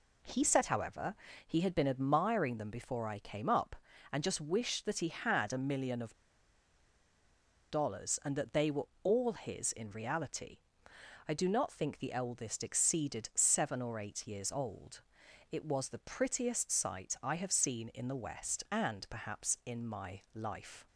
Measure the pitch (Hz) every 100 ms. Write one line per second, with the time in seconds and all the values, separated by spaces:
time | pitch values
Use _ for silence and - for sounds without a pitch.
0 | _ _ - - 294 285 - 113 - -
1 | 139 208 - - - 165 185 175 139 127
2 | 135 147 196 226 139 113 104 117 - 120
3 | 110 104 - 104 117 233 - - - -
4 | - 139 185 - 151 196 247 - - 208
5 | 165 - 233 180 107 127 135 139 131 120
6 | 113 - _ _ _ _ _ _ _ _
7 | _ _ _ _ _ _ _ 151 143 98
8 | - - 147 139 - 151 151 143 - _
9 | 185 233 247 202 - - - - 110 110
10 | 113 160 139 - - - _ _ - -
11 | - - - 156 180 220 - - 147 -
12 | - 123 123 117 113 - 113 - - 165
13 | 143 113 - - - - 151 127 120 113
14 | 104 - - 101 98 139 127 - - -
15 | _ _ - - - 160 156 135 127 117
16 | - - 269 - 247 233 - - - 92
17 | - - 123 165 190 - 147 117 113 -
18 | 123 135 98 - - - - 214 175 101
19 | - 117 - 104 - - - 117 117 104
20 | 92 - _ 110 110 85 - - -